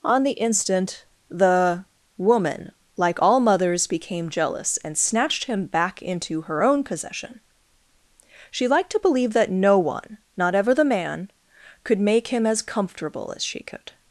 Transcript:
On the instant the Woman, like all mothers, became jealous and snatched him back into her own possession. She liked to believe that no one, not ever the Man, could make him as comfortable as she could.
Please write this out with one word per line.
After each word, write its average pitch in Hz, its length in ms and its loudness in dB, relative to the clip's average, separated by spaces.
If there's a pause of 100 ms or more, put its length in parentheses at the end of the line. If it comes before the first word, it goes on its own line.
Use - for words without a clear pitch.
On 262 200 2
the 277 80 2
instant 196 720 -2 (240)
the 180 560 2 (320)
Woman, 196 540 0 (260)
like 175 220 0
all 226 220 4
mothers, 185 460 2
became 165 440 -6
jealous 151 540 -4
and 156 140 -8
snatched - 480 0
him 196 220 -4
back 170 340 -2
into 170 420 -6
her 160 200 -2
own 277 200 2
possession. - 580 -10 (1080)
She - 180 -2
liked 302 240 2
to 427 80 0
believe 254 340 2
that 226 180 2
no 196 260 6
one, 185 420 -2 (180)
not 180 180 0
ever 202 180 4
the 302 120 4
Man, 180 460 -2 (520)
could 208 160 2
make 214 300 2
him 226 180 0
as 220 140 0
comfortable - 760 -6
as - 80 -10
she - 180 -8
could. - 320 -18 (180)